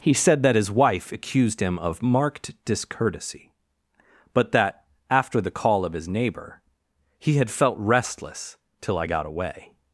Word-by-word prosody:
He 150 Hz, -, +4 dB
said 155 Hz, 0 st, +5 dB
that 135 Hz, -3 st, +5 dB
his 105 Hz, -2 st, +2 dB
wife 100 Hz, -, +3 dB
accused 120 Hz, -3 st, 0 dB
him 90 Hz, -3 st, -1 dB
of 85 Hz, +3 st, -5 dB
marked 135 Hz, +5 st, 0 dB
discourtesy, -, -, -4 dB, 0.8 s
but -, -, +2 dB
that, -, -, +2 dB, 0.3 s
after 130 Hz, -2 st, +3 dB
the 90 Hz, -4 st, -3 dB
call 105 Hz, -5 st, +1 dB
of 85 Hz, -, -7 dB
his 85 Hz, -1 st, -8 dB
neighbor, 110 Hz, +5 st, -5 dB, 0.6 s
he 150 Hz, -1 st, +1 dB
had 125 Hz, -6 st, +1 dB
felt 135 Hz, 0 st, +2 dB
restless 115 Hz, +3 st, -1 dB, 0.2 s
till -, -, -2 dB
I 85 Hz, -, -2 dB
got 80 Hz, -2 st, -2 dB
away. 75 Hz, -, -8 dB
115 Hz, 155 wpm, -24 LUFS, 90-130 Hz, 0.8 s, said